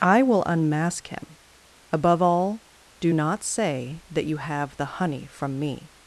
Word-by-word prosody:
I 195 Hz, +8 st, +7 dB
will 225 Hz, -9 st, +5 dB
unmask 165 Hz, +1 st, 0 dB
him. 155 Hz, +2 st, -13 dB, 0.5 s
Above 170 Hz, +2 st, +4 dB
all, 180 Hz, +5 st, +3 dB, 0.4 s
do 170 Hz, -2 st, +3 dB
not 160 Hz, +5 st, +1 dB
say 150 Hz, -, -2 dB
that -, -, -2 dB
you 155 Hz, -, -2 dB
have 145 Hz, -2 st, -5 dB
the 145 Hz, -, -3 dB
honey 145 Hz, -1 st, -4 dB
from 135 Hz, -2 st, -6 dB
me.' 150 Hz, +2 st, -6 dB
160 Hz, 160 wpm, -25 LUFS, 145-180 Hz, 0.5 s, I